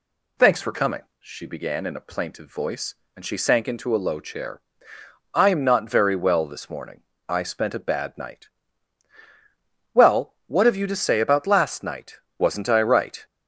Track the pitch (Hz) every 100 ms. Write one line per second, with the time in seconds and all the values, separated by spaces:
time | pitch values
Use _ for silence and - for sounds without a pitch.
0 | _ _ _ _ 240 175 - - 139 73
1 | _ _ - - 87 82 82 76 95 71
2 | - - 82 - 78 - 76 120 - -
3 | _ - - 101 - 123 120 120 127 110
4 | 92 76 - 78 60 50 _ _ - -
5 | - _ _ - 196 170 131 120 107 117
6 | 101 95 92 85 76 73 - 76 60 50
7 | _ _ - 90 90 - 107 110 - 73
8 | 71 - 62 55 _ _ _ _ _ _
9 | _ - - _ _ _ _ _ _ 226
10 | 190 107 - _ _ 151 240 196 196 196
11 | - 110 110 143 98 190 156 - 92 67
12 | - - _ _ 87 98 104 113 110 120
13 | 58 - - _